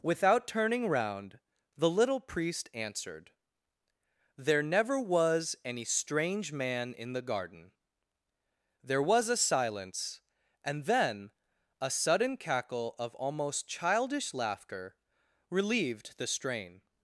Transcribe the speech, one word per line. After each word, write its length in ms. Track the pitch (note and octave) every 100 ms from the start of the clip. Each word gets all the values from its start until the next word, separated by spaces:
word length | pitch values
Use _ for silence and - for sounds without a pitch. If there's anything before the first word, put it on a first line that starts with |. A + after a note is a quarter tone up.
Without 440 | - E3 F#3+ A#3+ -
turning 400 | A3 A3 A#3+ A3+
round, 520 | C#3 G#2+ G2 G2 - _ _ _ -
the 120 | E3
little 300 | F3+ B3 C4+
priest 500 | - F3 E3 E3 -
answered: 600 | A#2 A2 G#2 G2 D#2+ E2 _ _ _ _ _ _ _ _ _ _
"There 280 | - C3+ D3
never 360 | D3+ F#3 A3+ C#4
was 560 | A3 F3 E3 E3 D#3+ -
any 200 | B2+ A#2+
strange 680 | A2+ - - D3 E3 G3+ F#3+
man 440 | D3 B2+ B2 B2
in 180 | - A#2
the 80 | B2+
garden." 520 | B2 G#2 F2+ F2 F2+ _ _ _ _ _ _ _ _ _ _ _
There 200 | B2+ C3+
was 260 | D3 A3+ A3+
a 80 | A#3+
silence, 840 | - C#3+ A#2 G#2 F#2+ - - - _ _ _ _
and 220 | C#3+ D3 C#3+
then 480 | B3 D#3+ G#2 G2+ _ _ _ _ _
a 80 | C3
sudden 480 | - D#3 F3+ B3+ C4+
cackle 580 | E3 B2+ - B2 A#2 -
of 160 | A#2+ -
almost 520 | C3 D3+ C#3+ C#3 -
childish 680 | - F3 G#3+ B3+ C#4+ -
laughter 640 | C3 A2+ G2+ - F#2+ F#2 _ _ _ _ _ _
relieved 680 | F3+ G3+ A#3+ C#3+ G#2+ - -
the 100 | B2
strain. 540 | - C3+ A#2 F2+ F#2 _ _